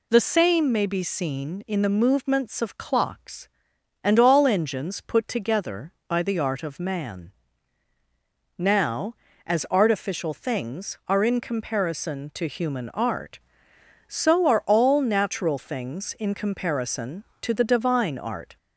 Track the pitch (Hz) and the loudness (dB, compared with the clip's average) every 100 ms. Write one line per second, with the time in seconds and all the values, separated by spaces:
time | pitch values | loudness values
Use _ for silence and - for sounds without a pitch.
0 | _ 233 - 330 349 339 294 220 202 190 | _ 4 4 2 4 4 2 0 0 -2
1 | 180 - 170 135 139 190 - 202 202 202 | -4 -4 -4 -4 -6 -8 -2 0 2 4
2 | 240 269 269 269 240 - 226 - - 247 | 4 2 2 -2 -2 -6 -6 -6 -2 0
3 | 131 - - - - _ _ _ _ _ | 0 -6 -18 -18 -20 _ _ _ _ _
4 | - 214 247 277 277 196 151 131 156 - | 2 6 8 6 4 2 -2 -4 -6 -8
5 | - 233 - 240 202 220 147 98 151 _ | -2 -2 -2 -6 0 -2 -2 -8 -10 _
6 | _ 170 175 185 135 135 156 135 180 185 | _ -2 0 0 0 -2 -6 -6 -6 -4
7 | 131 92 87 _ _ _ _ _ _ _ | -6 -10 -14 _ _ _ _ _ _ _
8 | _ _ _ _ _ - 185 208 139 117 | _ _ _ _ _ -4 0 2 0 -2
9 | 196 - _ _ - 165 - 185 220 214 | -6 -10 _ _ -4 -4 0 4 4 2
10 | - 180 160 151 - 220 117 143 - - | -2 -4 -6 -6 -4 -4 -4 -8 -10 -14
11 | - 196 220 247 - 226 - 220 175 165 | -2 0 2 0 -2 -6 -2 -2 -2 -4
12 | - 139 143 - 160 - 165 135 120 - | -6 -8 -10 -6 -6 -4 -4 -4 -6 -2
13 | 240 180 - - _ _ _ _ _ _ | -2 -2 -8 -20 _ _ _ _ _ _
14 | _ - 311 349 339 226 - 214 254 285 | _ 0 2 4 4 2 4 4 6 4
15 | 262 202 196 - 175 139 - 135 127 160 | 2 0 0 0 -2 -2 -4 -6 -6 -8
16 | - - 208 202 208 196 180 143 123 - | -10 -4 -4 -2 -4 -4 -2 -2 -4 -6
17 | 120 175 - _ - 220 226 247 247 254 | -6 -8 -14 _ -4 0 2 2 2 2
18 | 196 135 95 92 - - _ | 0 -4 -6 -8 -10 -20 _